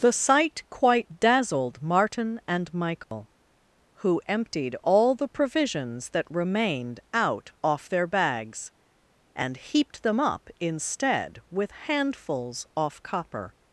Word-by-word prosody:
The 240 - +8
sight 295 +6 +4
quite 235 - +3
dazzled 195 - +3
Martin 215 - +1
and 175 0 -2
Michael, 165 -11 -5 0.7
who 180 -5 +2
emptied 180 - -2
all 210 +9 +6
the 280 +2 -3
provisions 235 - -1
that 165 -3 -1
remained 175 - -1
out 230 -1 0
off 150 -2 0
their 180 -1 +1
bags, 115 - -1 0.6
and 130 0 -3
heaped 295 - -1
them 225 +4 +2
up 295 - -1
instead 170 - -1
with 200 +3 -3
handfuls 260 - -3
off 150 -2 -2
copper. - - -7
180 Hz, 120 wpm, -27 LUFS, 150-235 Hz, 0.7 s, The